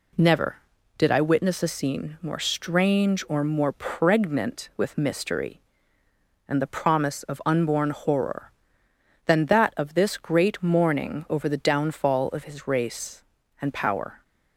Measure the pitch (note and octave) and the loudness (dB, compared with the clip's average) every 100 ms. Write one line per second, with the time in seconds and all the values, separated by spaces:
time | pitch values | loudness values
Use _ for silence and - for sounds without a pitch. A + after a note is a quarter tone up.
0 | _ - E3 D#3+ - - _ _ _ - | _ 2 4 4 0 -6 _ _ _ 0
1 | D#3 B2+ D#3 D#3+ F#3+ F3 E3+ - C#3 C3+ | 2 2 4 2 2 -2 -4 -4 -4 -4
2 | D#3 D#3 D#3 - - - - E3+ G3 G3 | -8 -10 -10 -6 -6 -6 -2 2 2 2
3 | G3 F#3+ - D3+ D3 D3+ C#3+ - - - | 2 -2 -2 -2 0 0 0 -2 -12 0
4 | E3 A3 F#3+ C#3+ G2+ - - - G2 - | 2 4 2 -2 -4 -6 -14 -6 -4 -2
5 | C#3+ - - D#2 C#2 - _ _ _ _ | -4 -4 -6 -4 -6 -10 _ _ _ _
6 | _ _ _ _ - C#3 C3+ - E3+ D#3 | _ _ _ _ -4 -2 -2 0 2 2
7 | C#3+ - - C#3 D#3 E3 D#3+ D3 D3 D3 | 0 -4 -10 -4 0 2 2 0 -2 -2
8 | - C#3 - - - _ _ _ _ _ | -2 -2 -2 -6 -14 _ _ _ _ _
9 | _ _ - D#3+ D3 G#3+ A3+ - D3 E3 | _ _ 0 2 4 4 2 -2 -2 0
10 | G#3 - - D#3+ G3 - F3 E3+ E3 C#3+ | 0 -2 0 2 2 0 2 4 4 0
11 | - D3 D#3+ D3+ D3+ D3 - D3 D3+ - | -4 -10 -6 -4 -2 0 2 2 0 0
12 | C#3+ C3 C3+ D3+ D3+ C#3+ - C3 A#2+ - | 0 2 0 -4 -10 -12 -2 -2 -2 -8
13 | - - _ _ _ _ C#3+ - A2 G2 | -14 -16 _ _ _ _ -6 -2 -2 -2
14 | - - _ _ _ | -6 -14 _ _ _